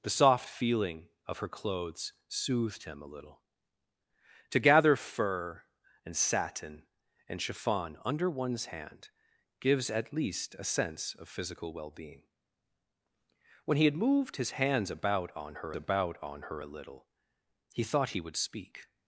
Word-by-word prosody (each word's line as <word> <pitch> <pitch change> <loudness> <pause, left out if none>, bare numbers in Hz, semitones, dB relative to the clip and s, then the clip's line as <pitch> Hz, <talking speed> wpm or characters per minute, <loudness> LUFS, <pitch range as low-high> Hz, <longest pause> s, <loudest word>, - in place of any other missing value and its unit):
The - - -5
soft 135 -4 +6
feeling 105 -9 -1 0.2
of - - -6
her - - -5
clothes 90 -5 -5
soothed 115 -4 -1
him 75 -2 -12
a 70 0 -15
little: 75 - -17 1.1
to - - +4
gather 150 0 +9
fur 90 -8 -3 0.4
and - - -9
satin 75 +1 0 0.4
and - - -7
chiffon 80 -3 -2
under 150 +7 0
one's 125 -7 -2
hand 75 -3 -12 0.5
gives 130 -2 +3
at 110 +1 -2
least 150 - -3
a - - -12
sense 80 -1 -1
of - - -18
physical 85 - -7
well 75 -2 -10
being. 80 0 -16 1.4
When 150 - +2
he 155 - +7
had 150 -1 +5
moved 265 - +2
his 125 -4 -3
hands 135 -7 +2
about 100 -3 -1
on 75 0 -10
her - - -7
about 95 -3 -1
on 70 0 -10
her 80 - -7
a 75 0 -11
little 75 - -14 0.7
he 115 - 0
thought 130 -1 0
he - - 0
would 80 -2 -10
speak. - - -4
105 Hz, 150 wpm, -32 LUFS, 80-135 Hz, 1.4 s, gather